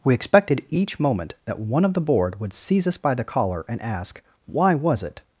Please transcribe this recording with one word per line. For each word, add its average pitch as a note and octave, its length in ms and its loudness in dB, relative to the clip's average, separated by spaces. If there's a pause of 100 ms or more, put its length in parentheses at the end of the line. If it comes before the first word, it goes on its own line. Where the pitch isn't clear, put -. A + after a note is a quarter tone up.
We C3+ 100 4
expected D3 560 2
each F#3 300 -4
moment A2+ 360 -2 (100)
that - 140 -6
one A#2 260 0
of F#3+ 80 0
the F#3 80 0
Board G2 380 0
would G#2 140 -4
seize F#3+ 340 0
us F3 100 0
by C#3 160 0
the B2 100 -2
collar F#2+ 440 -2
and A2+ 140 -6
ask, G#2+ 400 -6 (240)
"Why F3+ 280 2
was C#3+ 300 0
it?" - 180 -10 (200)